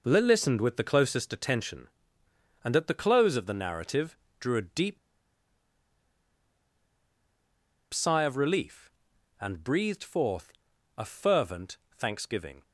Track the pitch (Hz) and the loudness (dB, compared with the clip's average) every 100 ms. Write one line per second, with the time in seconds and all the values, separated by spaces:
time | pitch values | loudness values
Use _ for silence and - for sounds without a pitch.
0 | 123 170 240 220 - 117 120 - 110 143 | 4 4 6 4 4 2 0 -2 2 2
1 | 135 127 - 104 - 120 - 67 62 _ | 2 -2 -6 -8 -2 -2 -2 -12 -18 _
2 | _ _ _ _ _ _ 123 135 160 - | _ _ _ _ _ _ 0 0 0 -2
3 | 202 247 220 123 98 101 92 82 82 139 | 4 4 4 2 -4 -4 -4 -6 -4 -4
4 | 160 - _ _ 123 120 90 - 196 - | -4 -10 _ _ -2 -2 -2 -2 -2 -4
5 | _ _ _ _ _ _ _ _ _ _ | _ _ _ _ _ _ _ _ _ _
6 | _ _ _ _ _ _ _ _ _ _ | _ _ _ _ _ _ _ _ _ _
7 | _ _ _ _ _ _ _ _ _ - | _ _ _ _ _ _ _ _ _ -2
8 | 175 160 151 131 143 185 - - - _ | 2 2 2 0 0 0 -4 -14 -20 _
9 | _ _ _ _ 101 87 82 160 214 190 | _ _ _ _ -10 -8 -2 -2 -2 -6
10 | - 175 127 92 - _ _ _ _ - | -6 -2 -2 -4 -10 _ _ _ _ -12
11 | 110 - 202 180 98 87 92 - _ _ | -12 -2 2 2 2 -8 -12 -16 _ _
12 | 113 104 - 107 80 69 _ | -6 -6 -6 -6 -8 -18 _